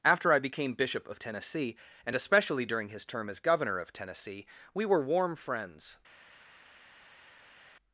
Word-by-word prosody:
After 175 Hz, -2 st, +7 dB
I 145 Hz, -, +8 dB
became 135 Hz, 0 st, -3 dB
Bishop 125 Hz, +2 st, -1 dB
of -, -, -12 dB
Tennessee 115 Hz, -, -5 dB, 0.3 s
and 120 Hz, +2 st, -3 dB
especially 155 Hz, -3 st, +4 dB
during 115 Hz, -2 st, -2 dB
his 105 Hz, -2 st, -10 dB
term 110 Hz, -4 st, -6 dB
as 100 Hz, -, -10 dB
Governor 165 Hz, -1 st, +3 dB
of -, -, -10 dB
Tennessee, 100 Hz, 0 st, -10 dB, 0.3 s
we 205 Hz, +4 st, -1 dB
were 195 Hz, -6 st, +5 dB
warm 170 Hz, +4 st, +1 dB
friends. 110 Hz, -, -7 dB
130 Hz, 145 wpm, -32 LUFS, 110-165 Hz, 0.3 s, I